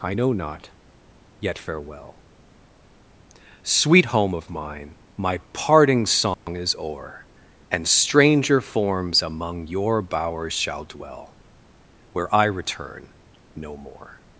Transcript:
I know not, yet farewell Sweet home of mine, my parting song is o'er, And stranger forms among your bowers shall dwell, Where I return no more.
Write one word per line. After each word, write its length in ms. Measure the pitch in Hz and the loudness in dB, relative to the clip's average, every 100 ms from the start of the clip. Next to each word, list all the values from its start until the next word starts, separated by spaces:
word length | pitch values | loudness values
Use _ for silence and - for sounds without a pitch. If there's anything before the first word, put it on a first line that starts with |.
I 120 | 95 | -4
know 200 | 101 127 | 0 0
not, 380 | 107 78 76 - - _ _ - - - - | 0 -4 -8 -16 -20 _ _ -20 -20 -20 -6
yet 200 | 98 - | -6 -6
farewell 640 | - 80 73 71 65 - _ _ - - _ _ _ _ _ - - - - - | -8 -10 -10 -16 -18 -20 _ _ -20 -20 _ _ _ _ _ -20 -20 -20 -20 -14
Sweet 440 | - - 147 180 135 | -2 0 6 6 6
home 260 | 113 98 | 2 2
of 160 | 87 - | -2 -6
mine, 480 | 82 76 73 73 - - - | -10 -8 -10 -14 -20 -16 -4
my 220 | 95 90 - | -4 -4 -6
parting 540 | - - 156 143 123 107 | -8 6 6 8 4 2
song 480 | - 104 90 - | 0 0 -2 -6
is 220 | 87 87 - | -6 -4 -4
o'er, 500 | 80 71 69 - - - - - - | -6 -8 -12 -16 -20 -20 -20 -20 -6
And 180 | 87 80 | -4 0
stranger 720 | - - 147 147 147 135 135 | 0 4 6 6 6 4 0
forms 600 | - 110 101 95 90 85 | 2 -2 0 0 0 0
among 460 | 80 80 85 87 | -2 -6 -8 -8
your 380 | 80 92 104 110 | -6 -4 0 0
bowers 500 | 90 82 82 82 82 | -2 -4 -4 -6 -6
shall 320 | - - 73 | -4 -6 -6
dwell, 540 | 76 71 71 65 71 - - - - - - - - | -12 -14 -14 -14 -18 -20 -20 -20 -20 -20 -20 -20 -8
Where 220 | 90 87 | -4 2
I 100 | 104 | 4
return 720 | 107 92 - - 67 64 69 - - - - | 4 0 -6 -10 -12 -14 -18 -20 -20 -20 -20
no 240 | - 76 71 | -14 -12 -12
more. 480 | 69 - - - - | -16 -18 -20 -20 -20